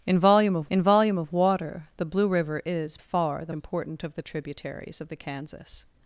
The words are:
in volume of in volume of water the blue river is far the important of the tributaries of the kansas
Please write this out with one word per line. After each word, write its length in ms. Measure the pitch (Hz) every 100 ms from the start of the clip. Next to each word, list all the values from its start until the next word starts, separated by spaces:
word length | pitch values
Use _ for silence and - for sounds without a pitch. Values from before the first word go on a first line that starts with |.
| -
in 100 | 185
volume 380 | 190 208 208
of 160 | 175 151
in 100 | 190
volume 360 | 180 208 220 190
of 160 | 151
water 560 | 175 185 196 160 - 151 -
the 80 |
blue 240 | 160 185 208
river 340 | 180 156 151 -
is 320 | 170 156 -
far 500 | _ 180 160 139 160
the 80 |
important 500 | 170 - 175 - 156
of 120 | 165 151
the 80 |
tributaries 760 | - 156 143 143 139 - - -
of 80 | 151
the 80 | 156
kansas 680 | - 139 156 - 143 - - _